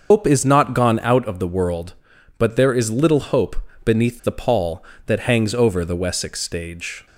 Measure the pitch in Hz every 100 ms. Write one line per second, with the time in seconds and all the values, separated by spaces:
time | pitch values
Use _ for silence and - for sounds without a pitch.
0 | _ 214 143 139 131 139 135 123 120 113
1 | 120 127 117 92 90 92 90 85 85 -
2 | _ - - _ 113 120 135 123 110 113
3 | 165 147 - 139 92 - - - - 113
4 | 120 120 - - - 117 85 80 - -
5 | - 107 - 120 107 120 117 90 82 87
6 | 90 - 82 - - 87 85 85 - -
7 | -